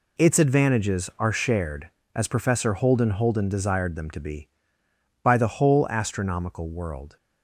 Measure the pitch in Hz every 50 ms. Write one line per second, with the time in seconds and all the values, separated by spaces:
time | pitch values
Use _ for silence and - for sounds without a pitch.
0 | _ _ _ - 156 170 - - 160 135 123 139 139 139 131 117 98 104 95 90
1 | 90 - _ - 110 110 104 - - - 117 101 87 76 73 71 76 - _ _
2 | _ _ _ - 110 - - 117 - 131 123 - - 117 101 - 131 127 131 117
3 | 120 113 98 92 117 117 110 110 101 98 101 98 95 104 95 95 90 90 82 82
4 | 80 78 - - 73 76 76 76 73 _ _ _ _ _ _ _ _ _ _ _
5 | _ _ _ _ _ 123 123 117 117 107 - - 143 139 139 143 143 - - 113
6 | 101 - - - 101 95 90 87 87 90 _ - 85 82 80 87 87 82 76 67
7 | 71 73 - _ _ _ _ _